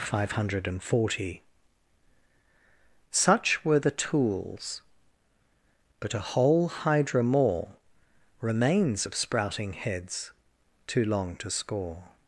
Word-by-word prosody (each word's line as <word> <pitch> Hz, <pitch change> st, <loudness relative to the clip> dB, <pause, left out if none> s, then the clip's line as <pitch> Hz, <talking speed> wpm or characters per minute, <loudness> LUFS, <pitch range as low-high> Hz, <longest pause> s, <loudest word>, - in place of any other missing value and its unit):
Five 105 Hz, -2 st, -2 dB
hundred 100 Hz, -3 st, -2 dB
forty 105 Hz, -6 st, -1 dB, 1.7 s
Such -, -, +5 dB
were 155 Hz, -2 st, +5 dB
the 145 Hz, 0 st, +2 dB
tools: 120 Hz, -14 st, -2 dB, 1.2 s
but -, -, -5 dB
a -, -, -5 dB
whole 155 Hz, +7 st, +4 dB
Hydra 150 Hz, -6 st, +1 dB
more 135 Hz, +3 st, +2 dB, 0.7 s
Remains 120 Hz, -, +2 dB
of -, -, -6 dB
sprouting 105 Hz, -3 st, -2 dB
heads 90 Hz, -4 st, -6 dB, 0.6 s
too 125 Hz, -, +1 dB
long 100 Hz, -5 st, -2 dB
to -, -, -9 dB
score. 90 Hz, -3 st, -5 dB
110 Hz, 100 wpm, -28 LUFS, 100-140 Hz, 1.7 s, Such